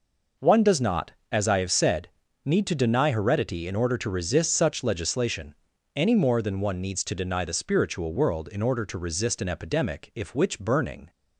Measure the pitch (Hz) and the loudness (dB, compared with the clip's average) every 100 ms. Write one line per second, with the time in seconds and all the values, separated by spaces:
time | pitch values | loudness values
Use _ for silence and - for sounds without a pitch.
0 | _ _ _ _ 139 226 208 165 117 85 | _ _ _ _ 4 6 6 4 2 0
1 | - _ _ 110 104 98 92 - 147 80 | -4 _ _ 0 2 2 2 2 2 0
2 | - _ _ _ 135 180 - 160 120 120 | -6 _ _ _ 0 0 0 2 2 4
3 | 151 110 101 151 113 87 87 98 123 120 | 2 2 2 2 0 -4 -4 -2 0 -2
4 | 107 92 85 139 170 - 160 - 120 87 | -2 -4 0 0 0 0 0 0 -4 -2
5 | 82 131 120 - 78 - _ _ _ - | -2 -2 -4 -4 -12 -18 _ _ _ -2
6 | 185 233 131 117 104 98 101 90 95 95 | 2 4 4 2 0 -2 -2 -2 -4 -6
7 | - 92 90 90 82 - - 196 101 - | -6 -4 -2 -2 -2 -6 -2 0 0 -2
8 | 82 90 147 82 80 101 117 120 101 92 | -4 0 0 -2 -6 -2 -2 -2 -4 -6
9 | 85 82 117 - 92 85 82 151 113 73 | -6 -2 -4 -2 -4 -4 -4 -2 -2 -6
10 | - - 101 127 190 - 98 139 98 64 | -12 -10 -8 -2 -2 -2 0 0 -2 -8
11 | 71 _ _ | -18 _ _